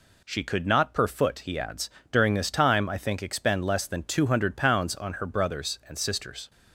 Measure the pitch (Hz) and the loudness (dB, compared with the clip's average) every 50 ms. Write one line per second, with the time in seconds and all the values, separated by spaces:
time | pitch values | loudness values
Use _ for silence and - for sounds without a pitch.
0 | _ _ _ _ _ - - 107 92 - - 95 85 98 107 131 160 - _ - | _ _ _ _ _ -6 -4 -4 -2 0 -2 -2 2 4 4 4 4 2 _ 0
1 | 120 85 - - 139 80 - - - 95 87 78 65 53 57 - - - _ - | 0 0 2 0 0 0 0 -4 -8 -6 -4 -4 -6 -6 -8 -10 -10 -10 _ -20
2 | _ _ - 120 110 107 104 98 90 - - - 151 135 113 104 104 87 98 95 | _ _ 2 4 4 4 4 2 0 -2 2 2 4 4 4 2 2 -2 -4 -4
3 | - 110 101 92 98 90 - - - 117 101 95 90 95 98 95 - - 95 85 | -4 -4 -4 -4 -6 -8 -8 -2 0 0 0 2 0 0 0 0 -2 -4 -6 -6
4 | 87 - - - 151 120 127 117 101 95 - - 139 135 120 101 90 82 - - | -4 -2 0 2 2 4 4 2 2 0 0 2 2 4 4 4 2 -2 -4 -6
5 | 101 98 90 - 101 87 90 104 95 87 85 71 73 - - - _ - 78 - | -6 -8 -6 -6 -8 -4 0 0 0 0 -2 -6 -6 -8 -8 -8 _ -14 -8 -6
6 | - 110 98 - - 62 60 - - - _ _ _ _ | -4 -4 -4 -4 -6 -10 -14 -16 -18 -18 _ _ _ _